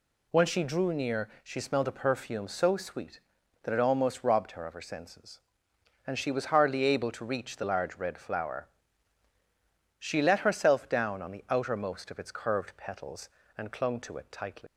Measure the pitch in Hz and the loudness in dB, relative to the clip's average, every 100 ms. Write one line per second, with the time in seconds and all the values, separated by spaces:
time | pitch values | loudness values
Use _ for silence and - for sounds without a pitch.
0 | _ _ _ 160 170 185 147 160 185 156 | _ _ _ 4 4 2 0 0 0 0
1 | 123 113 107 - - 131 - 139 127 - | 0 -2 -4 -12 -10 -10 0 2 2 2
2 | 135 127 - 110 101 - 175 190 - - | 2 2 -2 -6 -6 2 2 2 -4 -10
3 | 82 - _ _ _ _ - 113 123 135 | -10 -16 _ _ _ _ -2 2 4 4
4 | 131 - 123 110 101 - 82 85 - 87 | 2 0 2 2 2 -10 -10 -10 -10 -10
5 | 85 - - - _ _ _ _ _ _ | -10 -18 -20 -20 _ _ _ _ _ _
6 | - 131 147 135 - 156 147 135 135 135 | -8 -4 -2 -2 4 4 6 4 2 2
7 | 120 - 113 131 - - 101 95 90 - | 0 -4 -6 -6 -8 -6 -2 0 -2 -4
8 | 90 80 - 92 78 65 - _ _ _ | -6 -6 -6 -4 -4 -8 -12 _ _ _
9 | _ _ _ _ _ _ _ _ _ _ | _ _ _ _ _ _ _ _ _ _
10 | - 151 151 196 214 - 165 135 - 123 | -2 2 4 4 2 4 4 4 2 0
11 | 110 98 87 98 - 127 127 110 101 90 | 0 -4 -8 -10 -2 -2 0 -2 -2 -6
12 | - 98 92 - 117 104 90 - - 95 | -10 -12 -10 -6 0 0 -2 -12 -12 -10
13 | - 87 - _ _ - 107 - 127 120 | -10 -12 -16 _ _ -12 -10 -2 -2 -2
14 | - 76 - - 101 - - | -8 -12 -12 -10 -10 -10 -20